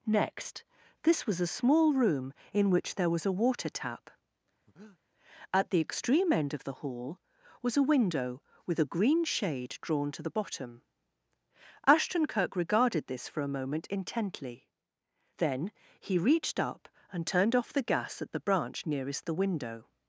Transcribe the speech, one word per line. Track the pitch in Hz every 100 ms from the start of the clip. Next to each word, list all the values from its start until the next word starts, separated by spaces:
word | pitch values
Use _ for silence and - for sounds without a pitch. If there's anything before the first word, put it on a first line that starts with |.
Next | - 208 - - - - _ _ _ _
this | - 330
was | - 175
a | 175
small | - 247 320 320
room | 269 233 143 131 - -
in | 208 202
which | 175 -
there | - 175
was | 170
a | 202
water | 185 240 247 -
tap. | - 123 120 - _ _ _ _ _ _ 151 214 185 _ _ _ - -
At | - -
the | 175
extreme | 156 - - 302 370
end | 202 143
of | 139
the | - 127
hall | 143 123 123 180 _ _ - -
was | 247 277
a | 269
window | 294 202 151 127 127 _ _ -
with | 165
a | 143
green | 170 226 320
shade | 330 - 190 131 123 -
drawn | - 151 143
to | 139
the | 160
bottom. | 214 202 - 123 120 _ _ _ _ _ _ _ _ - - -
Ashton | 311 - 339 302
Kirk | 214 180 185
regarded | 170 214 247 160 -
this | 127 -
for | -
a | 139 139
moment | 131 151 -
intently. | 196 185 233 202 - 131 120 _ _ _ _ _ _ _ -
Then | 156 131 190 _ _ _
he | - 180
reached | 190 320 - -
up | 131 - - _ _
and | 175 165
turned | 180 208 247
off | -
the | 285 233
gas | 139 - -
at | -
the | 143 -
branch | 190 127 123 165
nearest | 143 131 139 -
the |
window. | 160 196 170 120 113 - _